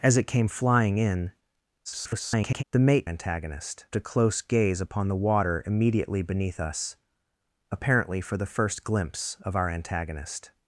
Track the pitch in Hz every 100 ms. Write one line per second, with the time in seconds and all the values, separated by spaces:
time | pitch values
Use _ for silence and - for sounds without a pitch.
0 | 135 123 - 123 110 - 123 120 107 101
1 | 110 90 90 _ _ _ _ _ - -
2 | - 120 - 113 104 135 135 127 131 143
3 | - 80 - 82 80 73 - - - 107
4 | - 123 113 - - 117 101 90 95 107
5 | 98 95 104 107 87 85 - 107 117 110
6 | - 98 90 95 92 87 80 - - -
7 | _ _ _ _ _ _ _ 95 - 127
8 | - 92 - 98 98 - 107 - - 107
9 | 80 - - - - 92 90 85 82 87
10 | 82 78 73 - - _